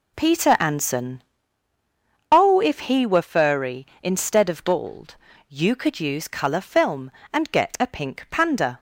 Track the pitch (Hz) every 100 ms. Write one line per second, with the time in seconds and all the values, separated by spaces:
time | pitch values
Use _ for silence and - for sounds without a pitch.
0 | _ - 320 339 302 240 156 147 - 123
1 | 123 127 _ _ _ _ _ _ _ _
2 | _ _ _ 320 392 381 311 - - 262
3 | 240 180 - 170 147 143 131 127 135 _
4 | 180 185 - 214 190 160 - 170 113 55
5 | - - _ - _ 139 175 254 311 -
6 | 151 143 - - 139 160 - 330 294 143
7 | 131 - - 294 320 156 - - - -
8 | 139 131 - - 330 247 131 123